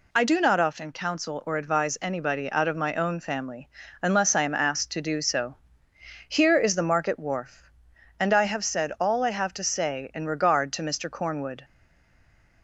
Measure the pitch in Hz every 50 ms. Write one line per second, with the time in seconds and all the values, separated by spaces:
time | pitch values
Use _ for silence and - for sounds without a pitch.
0 | _ _ _ 233 240 233 320 359 349 269 202 175 170 156 151 - 160 156 - -
1 | 180 175 175 165 - 165 147 147 - 160 156 156 151 151 160 151 151 151 147 -
2 | - 185 185 175 151 147 143 139 139 135 - 156 156 165 156 160 156 151 - 160
3 | 170 175 175 170 - - 143 135 131 131 120 120 139 _ _ - - - - -
4 | - 180 190 202 202 - - 170 151 147 143 - 147 147 147 - - - - 165
5 | 143 156 156 151 151 - - 131 120 123 139 _ _ _ _ _ _ _ _ _
6 | - - - - - _ - - 311 320 339 285 208 214 185 180 170 165 165 170
7 | 165 196 - - 156 147 135 127 123 - - - - - _ _ _ - _ _
8 | - - _ _ 190 196 214 208 208 202 208 220 202 - - 180 156 151 - _
9 | 175 202 220 247 254 240 208 202 190 185 - - 185 - - - 170 151 139 131
10 | 135 - - 160 156 156 156 143 185 180 160 143 139 143 - - 165 151 147 -
11 | - 165 - - 175 165 156 147 139 135 131 131 - _ _ _ _ _ _ _
12 | _ _ _ _ _ _ _ _ _ _ _ _